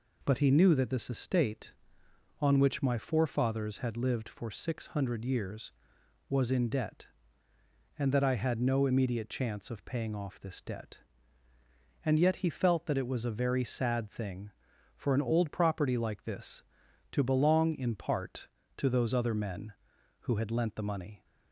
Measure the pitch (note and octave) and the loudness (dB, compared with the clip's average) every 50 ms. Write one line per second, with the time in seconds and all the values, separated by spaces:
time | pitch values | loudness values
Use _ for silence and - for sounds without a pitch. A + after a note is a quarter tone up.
0 | _ _ _ _ - - C3+ - C#3+ C3+ C3+ D3+ F#3 F#3+ D#3 C3 B2+ A2 C3 A#2+ | _ _ _ _ -2 -2 0 2 4 4 6 6 6 6 6 4 2 -2 -2 -4
1 | - - B2 - - - - F3+ C#3 G#2+ A2 _ - - - _ - - - - | -4 -6 -8 -8 -6 0 2 2 2 0 -2 _ -14 -20 -20 _ -20 -20 -20 -20
2 | - - - _ _ _ _ _ D3+ C#3+ C#3 C#3 C#3 C#3 - - C#3 B2+ B2 A#2 | -20 -20 -20 _ _ _ _ _ 2 4 4 6 4 4 2 0 0 0 0 -2
3 | - - D#3+ D#3 D#3+ D3 - - B2+ A2+ G#2+ A2 G#2+ G#2+ G#2 - - A#2+ G#2+ A#2 | -4 -2 0 2 2 2 0 0 0 0 0 -2 -4 -6 -6 -4 -6 -6 -4 -2
4 | B2 C3 B2 A2+ A2 - - - B2 A2 - - - - D#3+ - - - - D3+ | 0 0 0 -2 -4 -10 -12 -10 -10 -8 -8 -6 -6 -6 -6 -6 -10 -6 -2 -2
5 | C#3 A#2+ A#2+ A2 A2+ B2+ C3+ A#2 G2+ F#2 G#2 A2 - - _ _ _ _ _ _ | -2 0 -2 -4 -2 -2 -2 -2 -2 -4 -8 -10 -12 -16 _ _ _ _ _ _
6 | _ _ _ _ _ _ C3+ C3+ B2+ A2+ C3 B2+ A#2+ A2+ B2 C3+ A2+ F#2 - _ | _ _ _ _ _ _ 0 0 2 2 2 0 0 0 0 -2 -4 -4 -8 _
7 | - - _ _ _ _ _ _ _ _ _ _ _ _ _ _ _ _ _ - | -20 -20 _ _ _ _ _ _ _ _ _ _ _ _ _ _ _ _ _ -2
8 | C#3+ C#3 C3 C#3+ C#3 C3+ C3 G2+ A2 C3 A#2+ A2+ A#2+ C3 C3 C3+ C#3 C3+ B2+ C3+ | 0 2 2 4 2 2 2 0 0 0 0 2 2 2 4 4 2 4 4 2
9 | C3 A#2+ A#2+ A#2 A2 - - - C3 A#2 G#2+ G#2 - - A#2 - _ - - A#2+ | 2 2 0 -2 -4 -6 -4 -4 -2 -2 -2 -4 -6 -8 -10 -10 _ -6 -4 -4
10 | A2+ A2 G#2+ G#2 G2+ F#2+ - - - F#2+ - - _ - G#2+ - - _ - - | -2 -2 -4 -4 -6 -8 -10 -10 -12 -10 -10 -10 _ -8 -8 -8 -10 _ -18 -20
11 | - _ _ _ _ _ _ _ _ _ _ _ _ _ _ _ _ _ _ _ | -20 _ _ _ _ _ _ _ _ _ _ _ _ _ _ _ _ _ _ _
12 | _ D#3+ D3+ D#3 E3+ F#3 F#3 - - F3 - - - F3+ F3 D#3+ _ - C#3+ C3+ | _ 0 2 4 4 2 2 0 -2 -4 -2 0 2 2 2 0 _ -2 -2 -2
13 | B2+ A#2+ C3 A#2 A2 A#2+ G#2+ G#2+ B2 B2 B2+ B2+ B2 - - - C3+ A#2+ A#2+ A#2 | 0 -2 -2 -2 -2 -4 -2 -2 0 0 0 0 -2 -4 -4 -4 -2 0 0 -2
14 | A2+ G#2 - - A2+ G2+ F2+ F#2 G2+ G#2 _ _ _ _ _ _ _ _ _ _ | -4 -6 -8 -8 -6 -6 -6 -8 -12 -14 _ _ _ _ _ _ _ _ _ _
15 | - C#3+ C3+ C3+ C#3 - D#3+ E3+ F3+ - - - F3 E3 D#3 - D3 B2+ B2+ A#2 | -2 0 0 2 2 2 2 2 2 0 0 0 0 0 2 0 0 0 0 0
16 | A#2 A2 G#2+ - _ A2+ G2+ - - - - - _ _ _ _ _ _ _ _ | 0 -2 -4 -6 _ -6 -6 -6 -8 -14 -14 -16 _ _ _ _ _ _ _ _
17 | _ _ - D3 C3 A#2+ C3 C3 C#3+ D3+ D#3 D#3+ D#3+ E3 D#3+ - B2+ A#2+ A2+ - | _ _ -2 0 2 2 2 4 4 4 4 4 2 2 0 0 -2 -2 -2 -2
18 | - - B2+ G2 F#2+ - _ - - _ _ _ _ _ _ - - C3 A#2+ B2+ | -2 -2 -2 -2 -4 -8 _ -16 -18 _ _ _ _ _ _ -2 0 2 4 4
19 | A#2+ A2 B2+ B2 A2+ A#2 A2 G#2+ G#2 G2 F2+ F#2 G#2 G#2+ - _ _ _ _ _ | 4 4 2 2 2 2 2 2 0 0 -2 -4 -8 -10 -12 _ _ _ _ _
20 | _ _ _ _ - - A#2 G2+ A2+ G#2 A#2 A#2+ A#2+ A2 _ - G#2 G#2 G2+ G2 | _ _ _ _ -2 0 0 0 2 0 0 0 0 0 _ -2 -4 -2 -4 -4
21 | F2+ G2 G#2 - _ _ _ _ _ _ | -6 -10 -14 -18 _ _ _ _ _ _